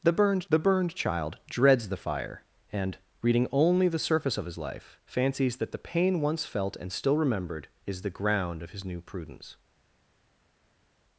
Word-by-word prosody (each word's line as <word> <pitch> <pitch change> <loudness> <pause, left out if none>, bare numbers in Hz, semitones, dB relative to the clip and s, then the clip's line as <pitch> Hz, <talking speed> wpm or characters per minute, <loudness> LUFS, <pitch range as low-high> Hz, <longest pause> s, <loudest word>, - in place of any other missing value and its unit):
The 170 0 +6
burned 200 -1 +3
the 160 0 +5
burned 185 -1 +2
child 85 - -2
dreads 125 -5 +5
the 95 - -3
fire - - -5 0.3
and, 95 -3 -3 0.2
reading 120 +1 +4
only 175 +6 +5
the 165 -2 -1
surface 155 -6 +1
of 105 - -4
his 85 - -9
life, - - -9
fancies 130 -1 0
that - - -4
the - - -5
pain 175 -1 +1
once 155 +2 0
felt 100 -1 -3
and 90 - -9
still 140 - +2
remembered 95 - -1 0.2
is 95 -2 -5
the 100 - -2
ground 95 -4 -1
of 85 - -12
his 100 -1 -9
new 90 -2 -6
prudence. 85 -6 -12
120 Hz, 170 wpm, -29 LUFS, -, 0.3 s, The